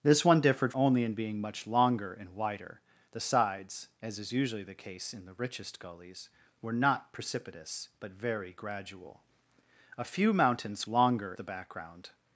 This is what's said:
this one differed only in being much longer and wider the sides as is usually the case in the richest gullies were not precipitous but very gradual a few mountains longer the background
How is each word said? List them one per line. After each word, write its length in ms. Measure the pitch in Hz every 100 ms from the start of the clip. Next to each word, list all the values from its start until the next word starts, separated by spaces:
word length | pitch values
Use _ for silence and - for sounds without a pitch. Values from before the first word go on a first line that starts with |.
this 220 | 147 147
one 160 | 175 165
differed 320 | 139 131 127
only 320 | 131 135 127
in 100 | 117
being 260 | 107 110 104
much 260 | 107 - 107
longer 460 | 117 123 117 98
and 160 | 104 92 95
wider 440 | 107 101 90 - _ _ _
the 80 | 113
sides 680 | - 131 104 98 95 - - _
as 180 | 113 104
is 140 | 101
usually 300 | 123 135 110
the 120 | 95
case 380 | 92 104 92 -
in 140 | 110 90
the 80 |
richest 460 | 90 123 - 98 -
gullies 500 | 90 87 90 92 - _ _ _
were 120 | 113
not 400 | 117 139 123 -
precipitous 760 | - - 120 - 85 78 - - _
but 140 | 104
very 400 | 95 117 110 92
gradual 680 | 90 107 101 98 98 87 - _ _ _ _ _ _ _ -
a 60 |
few 280 | 120 - 214
mountains 520 | 196 135 120 107 104 -
longer 460 | 117 123 120 101 92
the 60 |
background 680 | 90 95 92 92 82 87 90 _ _